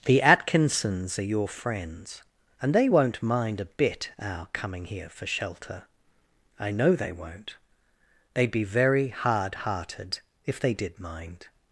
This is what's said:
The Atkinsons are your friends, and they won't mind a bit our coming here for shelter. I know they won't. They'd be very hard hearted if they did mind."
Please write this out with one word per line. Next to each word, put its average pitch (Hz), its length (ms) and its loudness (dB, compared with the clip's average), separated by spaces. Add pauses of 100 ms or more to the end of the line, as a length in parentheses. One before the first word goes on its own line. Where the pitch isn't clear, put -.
The 135 160 6
Atkinsons 135 960 4
are 101 40 -4
your 104 240 0
friends, 87 760 -8 (360)
and 135 140 0
they 254 160 4
won't 139 360 4
mind 113 380 0
a 98 60 -4
bit - 540 -2
our 90 340 -8
coming 90 320 -8
here 82 240 -10
for - 160 -14
shelter. - 600 -8 (760)
I 104 120 -4
know 135 240 4
they 87 160 -6
won't. 85 440 -12 (800)
They'd 123 160 2
be 110 120 0
very 131 440 2
hard 107 480 -2
hearted 95 640 -6 (260)
if - 140 -4
they 127 140 0
did 95 260 -6
mind." 85 480 -12 (240)